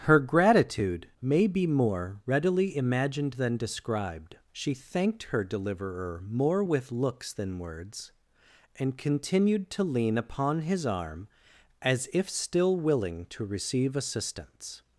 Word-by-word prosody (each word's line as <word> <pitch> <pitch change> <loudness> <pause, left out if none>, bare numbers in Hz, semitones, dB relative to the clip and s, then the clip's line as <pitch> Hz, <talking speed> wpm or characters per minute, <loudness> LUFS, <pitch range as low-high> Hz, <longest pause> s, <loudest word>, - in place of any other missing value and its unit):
Her 155 0 +10
gratitude 140 - +4
may 145 +10 +4
be 190 -4 +1
more 100 - 0
readily 185 +8 +2
imagined 135 +1 0
than 120 -2 -1
described: 100 -7 -5
she 145 - -3
thanked 180 - -2
her - - -1
deliverer 95 -3 -6
more 145 - +2
with 145 -8 0
looks 125 +1 -3
than 95 -3 -6
words, 85 +4 -11 0.7
and 130 -1 -2
continued 190 +9 +1
to 200 - 0
lean 115 -9 +1
upon 140 +6 -1
his 170 -1 -1
arm, 90 -3 -5 0.5
as 130 0 +2
if 185 +2 +1
still 180 +1 +2
willing 100 - 0
to 110 - -8
receive 125 +7 -1
assistance. 140 -3 -5
130 Hz, 130 wpm, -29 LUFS, 100-160 Hz, 0.7 s, Her